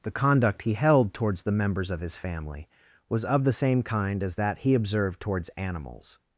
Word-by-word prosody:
The 110 - -6
conduct 135 -6 +3
he 115 -1 0
held 130 -4 +4
towards 100 -5 -2
the 105 - -2
members 100 -2 -1
of 90 - -4
his 85 0 -5
family, 80 -4 -9 0.4
was 115 0 -1
of 140 -1 +2
the 135 -1 +3
same 130 +1 +2
kind 100 -4 -2
as 95 -3 -3
that 105 0 -2
he 135 0 +3
observed 100 -5 -1
towards 95 -5 -4
animals. 85 -10 -9
100 Hz, 200 wpm, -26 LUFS, 90-120 Hz, 0.4 s, held